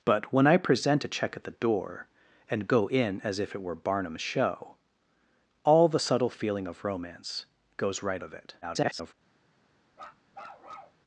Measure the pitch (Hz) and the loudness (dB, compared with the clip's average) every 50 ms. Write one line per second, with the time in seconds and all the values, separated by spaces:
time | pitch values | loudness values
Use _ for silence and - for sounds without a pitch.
0 | _ 120 107 107 - - - 131 135 147 165 180 - - 139 - - 143 147 143 | _ 2 2 2 0 0 4 6 8 8 6 6 6 2 2 2 4 2 2 2
1 | - - - - - - - - _ - 80 _ - 117 110 95 87 90 90 - | 0 -4 -4 -4 -4 -4 -6 -10 _ -14 -8 _ 0 0 0 0 -2 -6 -10 -12
2 | - _ _ _ _ _ _ _ _ - 123 110 98 - 131 117 98 - 135 127 | -16 _ _ _ _ _ _ _ _ -6 -4 -4 0 2 2 2 2 2 0 0
3 | 120 104 95 104 - 113 98 98 101 - - 104 95 90 82 82 _ 98 95 98 | 0 0 -2 -4 -4 -4 -2 -2 -4 -4 -6 -8 -6 -8 -8 -4 _ -2 -2 -2
4 | 95 85 80 82 - - - 135 123 98 87 - - - - _ _ _ _ _ | -2 -4 -8 -8 -8 -4 0 0 0 0 -2 -6 -14 -18 -20 _ _ _ _ _
5 | _ _ _ _ _ _ _ _ _ _ _ _ _ 151 151 165 170 165 156 139 | _ _ _ _ _ _ _ _ _ _ _ _ _ 6 8 8 8 6 4 0
6 | - - 135 120 123 113 - - - 104 101 101 95 87 85 - - 104 98 90 | 2 2 2 2 2 0 -2 -2 -2 -2 -2 -2 -4 -6 -10 -6 -6 -6 -4 -4
7 | 87 87 85 - - - - - - _ _ _ _ _ _ - - 98 95 - | -8 -10 -12 -14 -14 -12 -12 -12 -12 _ _ _ _ _ _ -4 -2 -2 -2 -2
8 | 98 98 95 90 90 80 80 85 _ - - _ - 85 85 - 143 - - - | -4 -4 -4 -4 -8 -12 -14 -16 _ -20 -20 _ -10 -6 -2 -2 -2 -2 -2 -6
9 | 82 - _ _ _ _ _ _ _ _ _ _ _ _ _ _ _ _ _ - | -14 -14 _ _ _ _ _ _ _ _ _ _ _ _ _ _ _ _ _ -20
10 | - - _ _ _ _ _ - - - - - - - 1077 - - _ _ _ | -20 -20 _ _ _ _ _ -20 -18 -18 -20 -20 -20 -20 -20 -20 -20 _ _ _
11 | _ | _